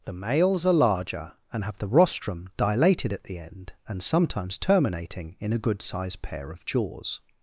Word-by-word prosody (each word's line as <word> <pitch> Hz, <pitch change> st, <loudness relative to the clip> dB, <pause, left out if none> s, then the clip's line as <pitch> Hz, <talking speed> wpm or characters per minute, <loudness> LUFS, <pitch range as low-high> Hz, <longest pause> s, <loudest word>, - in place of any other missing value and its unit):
The 95 Hz, -, -10 dB
males 160 Hz, -, 0 dB
are 185 Hz, -, +3 dB
larger, 105 Hz, -, -1 dB, 0.2 s
and 105 Hz, -3 st, -6 dB
have 105 Hz, -2 st, -9 dB
the 105 Hz, -, -6 dB
rostrum 105 Hz, -, +4 dB
dilated 125 Hz, -, +1 dB
at 100 Hz, -, -8 dB
the 95 Hz, -3 st, -10 dB
end, 90 Hz, +3 st, -17 dB
and 95 Hz, -4 st, -3 dB
sometimes 105 Hz, -, +3 dB
terminating 90 Hz, -, -2 dB
in 105 Hz, 0 st, -6 dB
a 115 Hz, -, -1 dB
good 110 Hz, -2 st, -2 dB
sized 95 Hz, 0 st, +2 dB
pair 75 Hz, -1 st, -11 dB
of 85 Hz, -, -17 dB
jaws. -, -, -4 dB
100 Hz, 180 wpm, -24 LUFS, 90-140 Hz, 0.2 s, rostrum